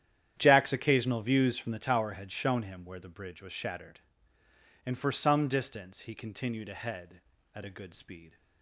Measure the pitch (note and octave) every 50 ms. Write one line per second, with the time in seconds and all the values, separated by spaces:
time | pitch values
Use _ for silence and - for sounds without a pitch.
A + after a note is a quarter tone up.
0 | _ _ _ _ _ _ _ - - D3 C#3 C#3 C3+ - C#3 B2+ - D3 C#3 B2+
1 | A2+ B2+ B2 A2+ G2+ A#2 C3+ C3+ C3 B2+ A2+ - - A#2 A2+ G#2+ - - B2+ A#2
2 | A2 G#2+ F#2+ F2 G2 F#2+ - - - C3+ B2+ A#2+ G#2+ G2 F#2+ F#2 F2+ F2 F#2 F#2
3 | F2 F#2 E2+ - G2 F#2 F2 - G2 F#2 - - - A2 F2+ F2 - - - -
4 | _ _ _ _ _ _ _ _ _ _ _ _ _ _ _ _ _ B2+ B2+ B2
5 | - C#3 C3+ - - D3+ D3 D3 D3+ C3+ C3 C3+ B2 - - G#2+ F#2 F#2 F#2+ -
6 | - - A2 - - A2 G2 - C3+ B2 A2+ A2 G#2+ G2+ G2 - - A#2+ G#2+ F2+
7 | F2 E2+ F2 F2+ _ _ _ _ _ _ _ G#2 G2 G2+ F#2 - G2+ F2+ E2+ -
8 | - - F#2+ E2 E2 E2 - _ _ _ _ _